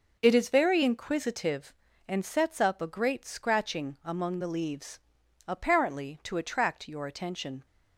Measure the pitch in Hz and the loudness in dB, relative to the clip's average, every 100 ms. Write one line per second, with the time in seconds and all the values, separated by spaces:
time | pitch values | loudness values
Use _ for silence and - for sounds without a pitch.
0 | _ _ 233 240 233 262 330 359 269 233 | _ _ 6 6 4 4 6 4 4 0
1 | - 294 247 - 170 139 - _ _ _ | -2 -2 -2 -2 -2 -2 -8 _ _ _
2 | - 196 185 - 320 - 202 190 165 196 | -4 -4 0 0 0 2 0 0 -8 -2
3 | 240 269 - - - 220 - 165 139 143 | -2 -2 -8 -6 0 0 0 -6 -6 -8
4 | 165 175 175 180 175 165 160 143 - - | -6 -4 -2 -2 -4 -2 -4 -6 -12 -18
5 | _ _ _ _ - 185 294 339 226 139 | _ _ _ _ -8 -6 2 2 2 -4
6 | 139 151 - 175 165 - 208 - - 151 | -10 -12 -6 -4 -2 0 -2 -2 -12 -8
7 | 143 - 175 180 143 135 _ _ _ | -8 -6 -8 -6 -8 -10 _ _ _